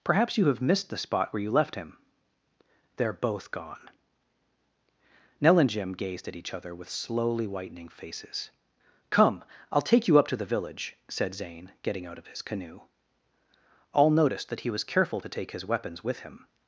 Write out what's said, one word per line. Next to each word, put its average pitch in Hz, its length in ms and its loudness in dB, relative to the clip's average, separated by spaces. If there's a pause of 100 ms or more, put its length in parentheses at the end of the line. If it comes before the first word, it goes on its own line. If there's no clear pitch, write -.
Perhaps 196 340 2
you 190 100 6
have 120 140 2
missed 165 280 2
the 110 80 -6
spot - 340 -2
where 104 120 -2
you 104 80 -2
left 139 240 2
him." 82 240 -10 (960)
"They're 110 180 0
both 104 380 -2
gone." 82 400 -10 (1500)
Nell 175 200 8
and 139 100 6
Jim 98 240 -4
gazed 92 340 -6
at 87 80 -10
each 85 180 -8
other 87 200 -8
with 87 160 -12
slowly 117 580 -2
whitening 92 420 -8
faces. - 600 -12 (600)
"Come, 120 320 4 (280)
I'll 147 100 2
take - 260 4
you 151 100 8
up 147 120 6
to 127 80 -2
the 101 160 -4
village," 85 440 -6 (100)
said 92 280 -4
Zane, 87 360 -12 (120)
getting 98 220 -4
out 87 120 -12
of - 100 -20
his - 140 -14
canoe. 92 400 -8 (1120)
All 147 160 6
noticed 151 400 2
that 113 120 -6
he 123 80 -4
was 107 140 -4
careful 143 380 0
to 101 100 -10
take 98 220 -6
his 92 140 -8
weapons 98 380 -4
with 120 160 -4
him. - 280 -18 (200)